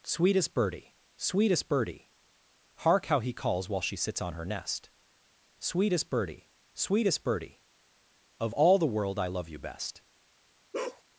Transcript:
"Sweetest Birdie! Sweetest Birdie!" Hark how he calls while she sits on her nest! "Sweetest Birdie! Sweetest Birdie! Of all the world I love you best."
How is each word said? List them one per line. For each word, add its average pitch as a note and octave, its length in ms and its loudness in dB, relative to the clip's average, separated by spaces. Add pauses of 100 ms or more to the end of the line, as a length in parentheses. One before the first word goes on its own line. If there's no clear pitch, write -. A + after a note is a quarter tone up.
"Sweetest F#3 520 2
Birdie! F#2+ 400 -2 (200)
Sweetest G3 540 0
Birdie!" A#2+ 420 -2 (680)
Hark F3+ 280 4
how D3 140 2
he A#2+ 140 -4
calls F#2+ 360 -2
while F#2+ 120 0
she - 140 -4
sits - 240 -4
on F2 140 -4
her E2 120 -6
nest! - 440 -6 (680)
"Sweetest F#3 500 0
Birdie! G2+ 400 -4 (240)
Sweetest G#3 520 0
Birdie! G2 380 -4 (760)
Of A2 140 -2
all E3+ 260 6
the E3+ 80 2
world G2+ 320 -2
I F#2 80 0
love F2+ 240 -4
you D2+ 80 -12
best." - 460 -12 (1160)